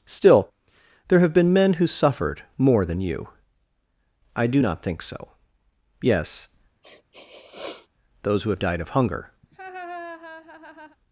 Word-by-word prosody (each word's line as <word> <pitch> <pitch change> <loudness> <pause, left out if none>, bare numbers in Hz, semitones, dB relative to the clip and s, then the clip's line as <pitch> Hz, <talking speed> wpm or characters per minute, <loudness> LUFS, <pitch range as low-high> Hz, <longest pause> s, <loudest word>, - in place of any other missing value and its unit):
"Still, 480 +5 +5 0.6
there 180 -2 +6
have 175 -3 +3
been 180 0 +4
men 195 0 +4
who 175 -1 0
suffered 150 -4 -1 0.2
more 130 -7 +3
than 85 +2 -6
you." 90 -4 -7 1.1
"I 120 0 0
do 135 +3 +2
not 90 -9 -2
think 90 -4 -7
so." - - -9 0.7
"Yes; - - -1 1.7
those 105 -1 -2
who 105 - -2
have 100 -3 -2
died 85 -3 -3
of - - -11
hunger." 135 -3 -2
125 Hz, 120 wpm, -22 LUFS, -, 1.7 s, there